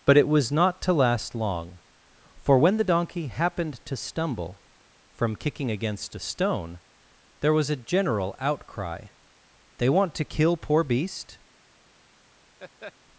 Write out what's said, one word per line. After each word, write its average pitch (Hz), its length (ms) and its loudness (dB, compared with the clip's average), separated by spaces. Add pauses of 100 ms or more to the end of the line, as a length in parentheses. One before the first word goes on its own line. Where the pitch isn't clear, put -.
But 143 120 8
it 135 100 6
was 143 240 2
not 170 320 2
to 185 100 2
last 123 420 2
long, 90 420 -4 (640)
for 135 180 6
when 185 180 4
the 214 80 0
donkey 170 420 -2
happened 156 580 -4
to 131 120 -6
stumble, 98 640 -6 (520)
from 110 220 -2
kicking 139 360 -4
against 104 440 -4
a 95 40 -8
stone, 92 600 -4 (640)
there 151 120 2
was 151 160 0
a 151 80 -2
general 123 640 -2
outcry: 101 680 -6 (720)
"They 120 100 2
want 175 260 0
to 147 100 -4
kill 160 320 2
poor 156 260 0
beast. 135 560 -4 (1800)